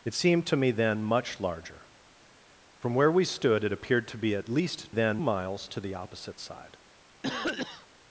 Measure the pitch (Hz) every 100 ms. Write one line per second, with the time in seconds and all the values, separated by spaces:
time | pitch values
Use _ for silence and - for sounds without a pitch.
0 | 117 - 180 170 170 147 131 110 113 107
1 | 107 120 - - 95 82 82 - - -
2 | - - - - - - - - 123 120
3 | 147 175 180 - 131 107 104 98 - 120
4 | 113 117 110 101 104 131 175 - - 110
5 | 113 107 120 98 92 98 - - 98 92
6 | 92 - - - - - - - - -
7 | _ - 269 262 - 254 - - - -
8 | -